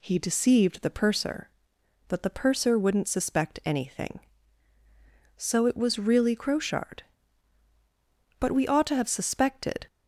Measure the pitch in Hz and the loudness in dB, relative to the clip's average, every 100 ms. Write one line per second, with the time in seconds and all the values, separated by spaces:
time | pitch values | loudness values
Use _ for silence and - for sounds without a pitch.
0 | - 180 180 - - 247 185 - 151 - | -2 -2 -2 0 4 6 4 2 -6 0
1 | 214 208 - - - _ _ _ _ _ | 0 0 -4 -8 -14 _ _ _ _ _
2 | _ 180 190 - 262 269 247 226 196 202 | _ -4 -4 0 0 2 0 2 2 0
3 | - 185 - 160 165 - - 147 135 - | -2 -4 -2 -2 -4 -6 -4 -4 -4 -10
4 | - - _ _ _ _ _ _ _ _ | -10 -12 _ _ _ _ _ _ _ _
5 | - _ _ _ - 226 240 - 240 226 | -20 _ _ _ -2 2 2 0 -2 0
6 | 208 240 233 226 - 302 - - - - | 4 4 4 0 -2 -2 -2 -6 -6 -18
7 | - _ _ _ _ _ _ _ _ _ | -20 _ _ _ _ _ _ _ _ _
8 | _ _ _ _ 254 262 262 285 311 269 | _ _ _ _ 0 0 2 2 2 0
9 | 233 - - - 269 - - - - _ | -2 -2 -4 0 0 0 -8 -8 -12 _